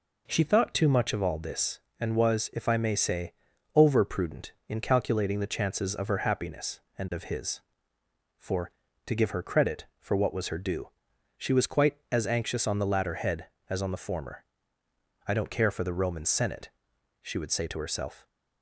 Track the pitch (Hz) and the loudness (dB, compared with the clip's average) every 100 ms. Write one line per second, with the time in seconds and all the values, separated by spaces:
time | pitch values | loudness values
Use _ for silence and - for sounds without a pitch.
0 | _ _ - - 151 214 240 - 151 131 | _ _ -4 0 4 4 2 2 4 4
1 | 117 107 95 80 80 71 - - _ _ | 2 0 0 0 -6 -4 -4 -6 _ _
2 | 113 113 113 110 - 117 - 117 110 104 | 0 4 4 2 -2 -2 0 2 2 0
3 | - 87 87 _ _ _ _ - 156 131 | 0 -2 -4 _ _ _ _ 6 8 6
4 | 101 - 85 71 - _ - 110 - 127 | 2 0 -2 -4 -16 _ -8 -6 2 2
5 | - 110 98 101 101 - 101 - 98 101 | 4 0 0 -2 -2 -2 -2 -2 -4 -2
6 | 101 98 - 107 85 80 - - _ - | -2 0 0 -2 -4 -6 -10 -10 _ -8
7 | 95 87 - 73 - - _ _ _ _ | -6 -6 -4 -6 -6 -10 _ _ _ _
8 | _ _ _ _ - 92 87 _ _ _ | _ _ _ _ -4 -4 -4 _ _ _
9 | - 110 110 92 - 156 113 76 - _ | -6 0 0 0 0 2 2 -2 -12 _
10 | - 98 101 95 - 85 98 80 - _ | -2 0 0 -2 -6 -4 -4 -4 -6 _
11 | _ _ _ _ - 131 117 - 147 - | _ _ _ _ 0 2 2 2 2 0
12 | _ 120 104 120 110 117 - 101 101 98 | _ -2 0 -2 -2 -2 0 0 0 0
13 | 92 80 104 85 - _ _ 95 95 92 | -2 -2 -4 -4 -8 _ _ -4 -2 -4
14 | - 87 65 - _ _ _ _ _ _ | -4 -6 -6 -14 _ _ _ _ _ _
15 | _ _ - 107 98 - 107 - 90 87 | _ _ -2 -2 -2 0 0 2 -4 0
16 | 92 85 76 - 113 - - _ _ _ | -2 -2 -2 0 -2 -4 -14 _ _ _
17 | _ _ - 92 78 - 82 80 76 - | _ _ -8 -6 -2 -2 -2 -4 -4 -4
18 | 67 - _ _ _ _ | -6 -10 _ _ _ _